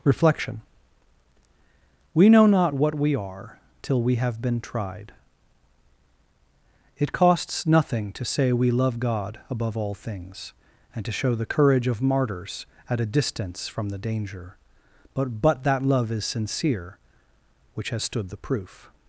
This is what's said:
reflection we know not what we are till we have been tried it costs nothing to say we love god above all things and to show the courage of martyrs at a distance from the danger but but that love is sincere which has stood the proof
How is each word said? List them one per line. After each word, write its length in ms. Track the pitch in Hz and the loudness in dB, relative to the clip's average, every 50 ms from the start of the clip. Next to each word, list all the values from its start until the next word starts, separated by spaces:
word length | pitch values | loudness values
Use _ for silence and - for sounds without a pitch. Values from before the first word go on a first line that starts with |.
| _ | _
reflection 580 | 147 127 - 165 160 151 - - - 110 110 - _ _ _ _ _ _ _ _ _ _ _ _ _ _ _ _ _ _ _ _ _ _ _ _ _ _ _ _ _ _ | 0 0 4 2 2 2 2 -6 -10 -10 -14 -16 _ _ _ _ _ _ _ _ _ _ _ _ _ _ _ _ _ _ _ _ _ _ _ _ _ _ _ _ _ _
we 140 | 156 190 | 6 8
know 200 | 220 226 220 220 | 10 10 10 8
not 260 | 208 202 190 180 156 | 8 6 4 2 2
what 240 | 143 135 143 151 151 | 2 0 0 0 0
we 200 | 147 143 151 143 | 0 0 0 0
are 440 | 117 98 95 92 98 104 107 - _ _ _ _ _ | -2 -4 -8 -10 -12 -14 -16 -20 _ _ _ _ _
till 200 | - - 139 123 | -4 -2 0 2
we 140 | 117 123 127 | 2 2 0
have 260 | 117 127 123 113 113 | 0 0 -4 -4 -4
been 200 | 117 123 120 117 | -2 -2 -2 -2
tried 500 | - - - 117 104 95 92 95 101 - - _ _ _ _ _ _ _ _ _ _ _ _ _ _ _ _ _ _ _ _ _ _ _ _ _ _ _ _ _ _ _ _ _ _ _ _ | -4 -6 -6 -6 -6 -6 -8 -12 -16 -18 -20 _ _ _ _ _ _ _ _ _ _ _ _ _ _ _ _ _ _ _ _ _ _ _ _ _ _ _ _ _ _ _ _ _ _ _ _
it 140 | _ 147 143 | _ -4 -4
costs 540 | - - 180 180 175 170 - - - - - | 2 4 4 4 4 2 -2 -8 -8 -4 2
nothing 460 | 160 156 160 147 - - 113 104 101 - | 4 4 4 4 2 -2 -4 -4 -6 -8
to 120 | - 123 | -8 -8
say 260 | - - - 135 127 | -4 -2 0 2 2
we 200 | 123 120 127 123 | 2 2 2 2
love 280 | 120 123 131 131 120 117 | 2 2 2 0 -2 -2
god 400 | 123 120 113 107 98 101 110 - - _ | -2 -2 -2 -2 -4 -6 -10 -14 -10 _
above 260 | 123 110 117 113 104 | -6 -4 -4 -4 -4
all 180 | 113 107 104 101 | -4 -4 -4 -6
things 600 | - - - 104 92 85 90 95 - - - _ _ _ _ _ _ _ _ - | -8 -8 -10 -10 -8 -10 -12 -14 -16 -16 -16 _ _ _ _ _ _ _ _ -10
and 80 | - 101 | -8 -6
to 60 | 117 | -6
show 240 | 104 - - 131 120 | -6 -2 0 0 0
the 100 | 110 113 | -2 -4
courage 420 | - - - 147 139 135 131 117 | -2 2 4 4 6 6 4 2
of 140 | 127 120 104 | 0 -2 0
martyrs 640 | 131 135 131 135 131 113 101 90 98 - - - - _ _ - _ - | 0 0 2 2 0 -2 -4 -10 -10 -12 -12 -14 -14 _ _ -20 _ -4
at 100 | 123 113 | -2 -2
a 60 | 117 | -2
distance 600 | 107 104 147 135 - - - 104 90 90 - - | 0 0 0 0 0 -4 -6 -8 -6 -8 -10 -12
from 220 | - - - 107 101 | -10 -8 -6 -6 -6
the 80 | 98 | -6
danger 580 | 95 98 113 113 110 104 95 104 92 85 90 - _ _ _ _ _ _ _ _ _ _ _ _ | -6 -6 -4 -4 -4 -4 -6 -10 -12 -14 -16 -18 _ _ _ _ _ _ _ _ _ _ _ _
but 280 | 131 139 131 117 107 | -4 -2 -2 -2 2
but 220 | - 156 156 131 131 | 2 2 2 2 0
that 200 | 143 135 131 135 | 0 0 2 2
love 280 | 135 135 127 120 110 | 2 2 2 2 0
is 140 | 113 110 - | -4 -4 -4
sincere 720 | - - 117 107 104 - - - 156 120 95 85 87 - _ _ _ _ _ _ _ _ _ _ _ _ _ _ _ _ | -4 -4 -4 -4 -4 -4 -4 -2 -2 -2 -2 -6 -12 -18 _ _ _ _ _ _ _ _ _ _ _ _ _ _ _ _
which 160 | 110 104 - | -8 -6 -6
has 140 | 120 110 - | -6 -6 -6
stood 260 | - - 123 98 92 | -4 -4 -6 -6 -6
the 80 | - | -10
proof 540 | - - - 139 107 95 - - - - - _ _ _ | -14 -4 -4 -4 -4 -4 -10 -18 -20 -20 -20 _ _ _